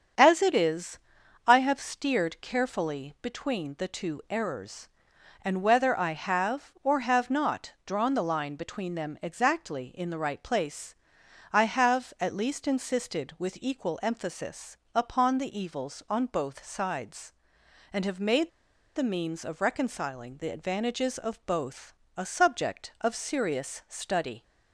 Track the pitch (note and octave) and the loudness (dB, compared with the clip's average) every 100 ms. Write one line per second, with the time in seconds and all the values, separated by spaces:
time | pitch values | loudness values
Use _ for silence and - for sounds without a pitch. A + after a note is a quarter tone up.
0 | _ - C#4+ E4+ G4 A3 E3 D#3+ F3 - | _ 8 8 10 4 4 2 0 -8 -16
1 | _ _ - - - B3 C4 C4+ - - | _ _ -20 -4 6 8 8 0 -4 -4
2 | C#4 B3 E3 - - B3+ B3+ - D#3+ C#3+ | 0 2 2 -4 -4 -2 0 -2 -2 -4
3 | C#3 - A#3+ - C#4+ A#3 D3 C#3+ F#3 - | -8 -10 -10 -6 -4 -2 -4 -6 -6 -4
4 | F3+ D3 - A3+ G#3 B2 G2 - - _ | -6 -6 -6 -4 -2 -4 -10 -14 -18 _
5 | _ _ - - G3 F#3+ G3+ B3 C4 - | _ _ -20 -8 -4 0 6 6 6 2
6 | E3+ D#3 - F3+ F#3+ C#4 - - C4+ C#4+ | -2 -2 -2 0 0 -2 -8 -4 0 2
7 | A#3 B3 B3 C#4 C4+ A#2+ - _ - G3 | 4 2 4 0 0 -2 -10 _ -4 0
8 | A#3+ C4 E3 D#3 D3 E3 E3+ - F3+ E3+ | 2 2 2 0 -2 -6 -8 -6 -4 -2
9 | D3+ D3 F3 - B3+ E4 - C#3+ B2+ - | -4 -4 -8 2 2 2 -4 -8 -8 -6
10 | F3 E3 D3+ C#3 - A#3 D3 - - - | -6 -2 -2 -4 0 0 0 -6 -16 -18
11 | _ _ - - - G#3 A3 B3+ B3 B3+ | _ _ -20 -20 2 4 4 4 4 4
12 | B3 - F3+ F#3+ A#3+ C#4+ - C4 - B3 | -2 -4 -4 0 -4 -2 -2 -2 0 -4
13 | - E3+ C3+ - F3+ - B3+ C4+ F#3 D#3 | -2 -6 -6 -6 -6 -4 -6 -4 -4 -2
14 | - - F#3 - D#3 - - - _ A3+ | -4 -2 -6 -6 -10 -10 -18 -20 _ -2
15 | A#3 - B3+ C4 C4+ G#3 F3+ D3 C3 - | 0 2 2 2 -2 -6 -6 -6 -8 -10
16 | - G#3+ B3+ F3+ C#3 C3+ - - F#3+ D#3 | -4 -2 0 0 -2 -6 -12 -4 -4 -4
17 | G#2 - - _ _ _ _ - - G3+ | -6 -14 -18 _ _ _ _ -20 -8 -4
18 | G3 F#3 G3+ B3+ E4 _ _ _ _ - | -4 -2 2 2 2 _ _ _ _ -2
19 | B3 F3+ E3 E3 - D#3 G3+ - B3+ - | 0 0 -2 -4 -8 -2 -2 0 -4 -2
20 | D3 C3 A#2+ C3+ D#3+ D#3 F#3 F#3+ A#3+ A#3+ | -6 -6 -14 -8 -8 -4 -4 -2 -2 -2
21 | B3+ - A3+ A3+ - E3+ C3 - - _ | -4 -2 -6 -6 -2 -2 -2 -10 -20 _
22 | _ - F#3 - F4 A#3+ B2+ - - _ | _ -10 -8 2 2 2 -4 -4 -16 _
23 | A#3 - - C#4+ G3 D#3+ C#3 - _ - | -2 -2 -4 -2 0 -2 -4 -12 _ -12
24 | - F3+ C3+ G#2+ _ _ _ | -2 -2 -2 -10 _ _ _